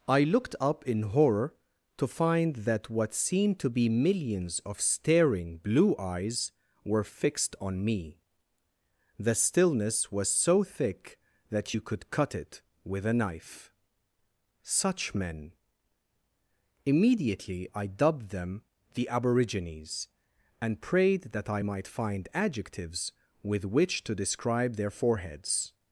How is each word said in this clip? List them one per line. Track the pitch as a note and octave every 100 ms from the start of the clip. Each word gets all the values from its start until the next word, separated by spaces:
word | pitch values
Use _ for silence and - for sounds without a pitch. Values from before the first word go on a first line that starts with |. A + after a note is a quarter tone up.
| -
I | C#3
looked | D3 A#3 - -
up | C3+ D3+ C3
in | A2
horror | G#2 A#2+ D3 G#2 C3+ _ _ _ _ -
to | C3+
find | - E3 E3 E3 B2 G#2+
that | A2 -
what | A2+ A2
seemed | - - F#3 G#3 F#3+
to | C3+
be | A#2+ A#2
millions | A2+ D3+ G3 C3 G2 F2 -
of | G2+ G2+
staring | - - - E3 D#3+ F#2+ E2+ E2
blue | G2+ A#2 G#3 -
eyes | F#2+ F2+ G2+ A#2+ - _ _ _
were | G#2 G#2+
fixed | G#2 - D3+ - - -
on | G2 F#2
me. | G#2 G#2+ D#2+ - _ _ _ _ _ _ _ _ _ -
The | G#2
stillness | A#2 - - F3+ C3 G#2 - -
was | G2+ F#2+
so | - - F#3+
thick | F#3+ - B2 F2+ - - _ _ _
that | G#2+ -
you | A2
could | - A2 -
cut | - C#3+
it | F#2+ C#2+ - _ _
with | - G2
a | G2+
knife. | A#2+ G2+ E2 - - - _ _ _ _ _ _ _ _ _
Such | - - F#3+ F#3 -
men! | G2+ F2+ D#2+ D#2 _ _ _ _ _ _ _ _ _ _ _ _ _
Immediately | C#3+ D3 A#3 A#3+ B2+ F#2+ - F2+ F2+
I | G#2 G2+
dubbed | G2 D3+ D3+ G2+
them | G2 F2+ G2+ _ _ _
the | - A#2+
aborigines, | A#2+ B2 B2 A#2 G#2 E2+ D#2 D#2 - - _ _ _ _ _
and | A2+ G#2
prayed | - F3+ F#3+ F#3+ -
that | G#2+ G#2
I | G#2
might | G2+ G2 -
find | - A2 G2+ F2+
adjectives | E3 G#3 A#2 F#2 - E2+ E2+ - _ _ _
with | G#2 G#2
which | F#2+ A#2+ F3+ -
to | -
describe | G#2 F#2+ - A#2+ A#2 B2
their | G#2+ G#2
foreheads. | - A#2+ A2 F2 D2+ - - - _ _